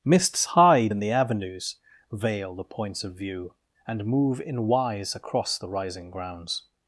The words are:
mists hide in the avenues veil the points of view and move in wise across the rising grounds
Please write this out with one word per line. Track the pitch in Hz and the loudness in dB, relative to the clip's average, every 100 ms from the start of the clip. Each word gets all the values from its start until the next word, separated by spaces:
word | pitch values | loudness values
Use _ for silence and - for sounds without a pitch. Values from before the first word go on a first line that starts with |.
mists | 131 185 - - | 6 4 4 -2
hide | - - 175 143 113 | 2 8 8 8 4
in | 104 | 0
the | 104 | 0
avenues | 127 123 107 92 92 - - _ _ _ | 2 2 0 -4 -8 -12 -12 _ _ _
veil | 107 113 104 95 | -4 -2 -2 -6
the | 90 92 | -8 -10
points | - 104 95 | -6 -6 -6
of | 98 90 | -10 -6
view | 98 92 90 _ _ _ - | -6 -6 -8 _ _ _ -8
and | 110 | -6
move | 104 135 139 127 | 0 2 2 0
in | - 127 110 | -4 -2 2
wise | 123 127 101 98 - | 2 2 -2 -6 -8
across | - 127 - - | -2 -2 -2 -6
the | 92 | -4
rising | 95 95 90 87 | -4 -4 -8 -12
grounds | 92 90 87 87 - _ _ | -10 -10 -10 -10 -10 _ _